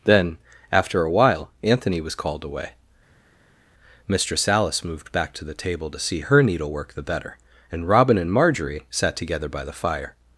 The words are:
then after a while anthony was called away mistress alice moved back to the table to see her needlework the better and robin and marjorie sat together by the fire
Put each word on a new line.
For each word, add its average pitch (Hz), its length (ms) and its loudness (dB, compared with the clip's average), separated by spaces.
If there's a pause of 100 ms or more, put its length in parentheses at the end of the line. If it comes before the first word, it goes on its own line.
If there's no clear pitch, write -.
then 92 320 4 (340)
after 95 320 2
a 80 80 0
while 110 400 2 (100)
anthony 104 400 0
was 78 140 -8
called 76 280 -6
away - 280 -8 (1400)
mistress - 400 0
alice 101 360 0
moved 80 280 -10
back 82 220 -2
to - 100 -14
the 76 100 -12
table 80 380 -6
to 73 80 -14
see 82 220 -6
her 143 200 6
needlework 76 520 -2
the 78 80 -10
better - 360 -6 (320)
and 82 180 -6
robin 117 300 6
and 85 140 -2
marjorie 104 580 0
sat - 260 -2
together 80 320 -4
by 71 160 -8
the 71 80 -8
fire 73 440 -6 (220)